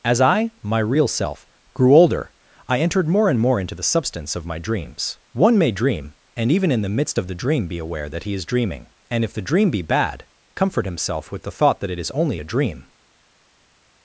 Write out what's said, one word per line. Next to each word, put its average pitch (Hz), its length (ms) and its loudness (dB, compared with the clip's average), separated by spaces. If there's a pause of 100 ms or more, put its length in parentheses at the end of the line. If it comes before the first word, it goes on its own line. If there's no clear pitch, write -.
As 120 160 0
I, 190 300 2 (140)
my 110 160 -2
real 123 280 2
self, 78 400 -4 (280)
grew 131 200 6
older, 135 380 6 (340)
I 127 120 0
entered 170 280 0
more 202 220 2
and 131 100 2
more 120 200 2
into 87 160 -6
the 90 100 -8
substance - 500 -2
of 82 120 -6
my 82 100 -4
dreams. 82 640 -6 (120)
One 208 280 4
may 147 120 4
dream, 92 440 -2 (200)
and 120 160 0
even 185 200 2
in 117 100 0
the 98 80 -2
midst 123 300 -2
of 92 100 -4
the 92 60 -6
dream 117 340 -2
be 85 100 -6
aware 80 300 -6
that 82 160 -6
he 104 80 -6
is 95 140 -6
dreaming, 92 420 -2 (220)
and 117 160 0
if - 80 -10
the 107 80 -4
dream 175 280 2
be 104 120 -2
bad, 107 420 -2 (300)
comfort 190 320 0
himself 85 460 -6
with 98 100 -8
the 98 100 -10
thought 143 300 2
that 90 80 -4
it 87 100 -6
is 82 120 -6
only 135 280 -2
a 78 60 -8
dream. 85 420 -4 (1200)